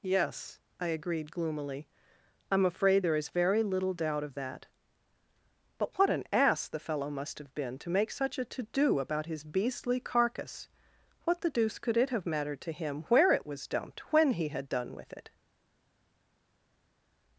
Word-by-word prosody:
"Yes," 190 -1 -1 0.2
I 175 - -2
agreed 160 -1 -3
gloomily, 150 -4 -4 0.6
"I'm 195 -1 +4
afraid 195 +2 +4
there 165 -4 +2
is 150 -1 -3
very 190 +5 +3
little 185 -1 0
doubt 155 -4 -1
of 145 -2 -8
that. 135 -2 -7 1.1
But - - -3
what 390 0 +6
an - - 0
ass - - +4
the - - -5
fellow 145 -2 -3
must 145 +1 -6
have 140 -2 -13
been 130 -2 -4
to 170 - -9
make 200 +5 +2
such 270 0 -2
a 255 - -1
to 255 - -7
do 270 - +2
about 150 +3 -2
his 155 -3 -6
beastly 245 +9 -1
carcass? 240 -1 -1 0.5
What 345 +1 +1
the 340 - +2
deuce 225 -5 0
could 230 -1 0
it 255 +2 +4
have 205 -7 -2
mattered 150 -3 -2
to 165 -1 -6
him 150 -2 -5
where 300 +11 +8
it - - +2
was - - -7
dumped, - - -6
when 310 -3 +6
he 165 -8 -1
had 140 -2 -5
done 125 -1 -3
with - - -12
it?" - - -15
175 Hz, 175 wpm, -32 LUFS, 150-225 Hz, 1.1 s, where